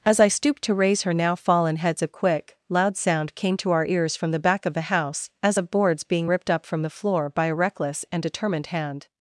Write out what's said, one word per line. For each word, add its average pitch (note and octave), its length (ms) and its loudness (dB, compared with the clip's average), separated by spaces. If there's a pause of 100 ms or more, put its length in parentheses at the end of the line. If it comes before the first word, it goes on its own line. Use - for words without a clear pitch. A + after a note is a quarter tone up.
"As G#3+ 160 2
I G#3 100 8
stooped - 340 0
to A3 100 -2
raise G3 300 2
her F3+ 100 0
now E3+ 220 2
fallen E3+ 400 2
heads D#3+ 260 -2
a D#3+ 60 -2
quick, - 500 -2 (120)
loud F#3 280 0
sound D#3 380 -2
came F#3+ 220 0
to F#3+ 120 -4
our D#3+ 160 2
ears E3 300 0
from E3 160 -2
the D#3+ 80 0
back F3+ 260 0
of E3 80 -2
the D#3+ 80 -2
house, D#3 480 -4 (140)
as G3+ 160 2
of F3+ 120 -2
boards F#3+ 360 0
being E3+ 240 0
ripped F3+ 240 0
up E3 160 -2
from D#3+ 160 -2
the D#3 80 -4
floor F3 380 -2
by D#3+ 180 -2
a D#3+ 80 -2
reckless D#3+ 560 -2
and E3+ 100 -4
determined D#3+ 460 -4
hand. D3 400 -6 (180)